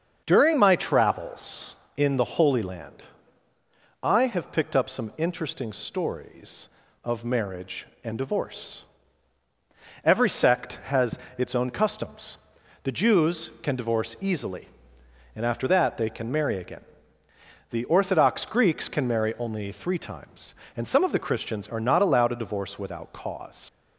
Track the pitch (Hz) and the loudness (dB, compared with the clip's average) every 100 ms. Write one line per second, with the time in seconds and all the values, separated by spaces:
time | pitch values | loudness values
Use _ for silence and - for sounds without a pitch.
0 | _ _ - 190 302 302 202 175 - 135 | _ _ 4 6 6 6 6 4 4 4
1 | 107 98 82 - - - - - _ - | 4 2 -6 -10 -12 -12 -14 -18 _ 0
2 | 143 135 117 - 151 127 95 90 73 - | 2 2 0 4 4 4 -2 -6 -12 -18
3 | - - _ _ _ _ _ _ _ _ | -20 -20 _ _ _ _ _ _ _ _
4 | 135 202 254 196 - - - 135 123 - | 2 4 4 0 -2 -2 2 2 0 -4
5 | 110 - 170 - - - 117 - - 185 | -6 -2 -2 -2 -6 -4 -8 -6 -8 -4
6 | 160 82 73 78 - - - _ _ _ | -4 -4 -10 -18 -18 -16 -18 _ _ _
7 | 123 117 117 123 101 92 92 - - _ | -6 -4 0 -2 -2 -6 -8 -12 -14 _
8 | 117 113 135 202 - - - - - _ | -8 -4 -2 -2 -2 -8 -12 -14 -18 _
9 | _ _ _ _ _ _ _ _ - - | _ _ _ _ _ _ _ _ -20 -2
10 | 156 190 240 - 131 123 - - - 139 | 2 4 2 4 4 4 -2 -14 -2 0
11 | 120 - - - 123 123 127 - 214 - | 0 -4 -12 -6 -2 0 -2 0 -2 -2
12 | - - - - _ _ _ - 135 123 | -8 -8 -14 -14 _ _ _ -8 -6 0
13 | 220 202 160 175 - - - 127 113 113 | 4 4 4 0 -10 -6 -4 -2 0 0
14 | 104 - 196 170 107 92 - - - - | 0 -4 -2 -2 -2 -8 -12 -20 -20 -20
15 | - - - 110 117 117 131 185 135 - | -20 -20 -16 -2 -2 0 2 4 2 0
16 | 110 - 113 147 147 98 85 87 - - | -4 -2 -4 -2 0 -2 -6 -14 -16 -20
17 | _ _ _ _ - - _ 117 120 175 | _ _ _ _ -20 -20 _ -6 2 2
18 | 196 165 135 - - 226 214 - - - | 4 4 4 2 -2 2 2 2 -4 -2
19 | 127 113 110 113 117 107 101 - - 185 | 0 0 0 -2 -4 -4 -6 -6 -4 -4
20 | - 80 - - - - - - 117 285 | -4 -12 -14 -18 -20 -20 -12 -8 0 2
21 | 359 220 - 123 - 107 98 113 113 160 | 2 -2 -2 -4 -2 -6 -6 -2 2 4
22 | 196 131 120 120 104 101 95 - 95 85 | 4 4 4 0 -4 -4 -4 -8 -8 -8
23 | - - - 80 - - - _ _ | -12 -10 -10 -8 -12 -14 -18 _ _